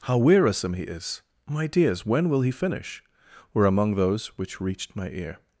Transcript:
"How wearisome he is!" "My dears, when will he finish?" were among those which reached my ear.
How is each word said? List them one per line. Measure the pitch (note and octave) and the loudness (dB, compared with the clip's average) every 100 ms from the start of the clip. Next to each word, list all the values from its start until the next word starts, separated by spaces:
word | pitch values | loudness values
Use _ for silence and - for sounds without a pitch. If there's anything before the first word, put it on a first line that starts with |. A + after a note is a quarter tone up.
"How | - B2 | 0 2
wearisome | B2+ G3 C3+ G2 F2+ | 6 6 4 0 -4
he | F2+ | -6
is!" | F2 E2+ - - _ _ - | -8 -10 -12 -14 _ _ -10
"My | D3+ D#3 | -6 -2
dears, | F3 D3+ F2+ | 2 2 2
when | G#2 B2+ F3 | -2 0 2
will | C#3 | 2
he | B2+ | 0
finish?" | B2+ - - - - _ _ _ - _ | -2 -4 -4 -10 -18 _ _ _ -20 _
were | A2 G2+ | 2 4
among | F#2+ G#2 | 4 2
those | G2 F#2 G#2+ - - | 2 0 0 -6 -10
which | F#2+ - | -10 -6
reached | F#2 F#2 - | -6 -6 -10
my | - F#2 | -10 -10
ear. | F2+ E2 F#2 _ _ | -8 -10 -12 _ _